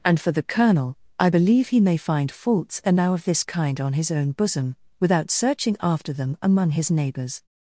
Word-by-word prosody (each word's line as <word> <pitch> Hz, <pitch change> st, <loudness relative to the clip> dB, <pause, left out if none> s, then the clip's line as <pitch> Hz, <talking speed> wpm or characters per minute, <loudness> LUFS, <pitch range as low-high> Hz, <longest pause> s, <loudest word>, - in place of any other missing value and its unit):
And 175 Hz, -3 st, +4 dB
for 170 Hz, -, -1 dB
the 155 Hz, -1 st, -2 dB
colonel, 155 Hz, -, +1 dB, 0.2 s
I 180 Hz, -, +5 dB
believe 185 Hz, +9 st, +4 dB
he 245 Hz, -1 st, +3 dB
may 185 Hz, -5 st, +4 dB
find 150 Hz, -3 st, -2 dB
faults 215 Hz, -4 st, -2 dB
enow 180 Hz, -1 st, +3 dB
of 175 Hz, -2 st, -5 dB
this 175 Hz, -4 st, +1 dB
kind 145 Hz, -5 st, -3 dB
on 135 Hz, 0 st, -2 dB
his 160 Hz, +3 st, -1 dB
own 145 Hz, -3 st, -1 dB
bosom, 140 Hz, -9 st, -2 dB, 0.2 s
without 180 Hz, -3 st, +1 dB
searching 240 Hz, -4 st, +1 dB
after 160 Hz, -3 st, -2 dB
them 135 Hz, 0 st, -5 dB
among 195 Hz, -3 st, +2 dB
his 155 Hz, +1 st, -1 dB
neighbours. 135 Hz, -5 st, -3 dB
165 Hz, 195 wpm, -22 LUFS, 145-185 Hz, 0.2 s, I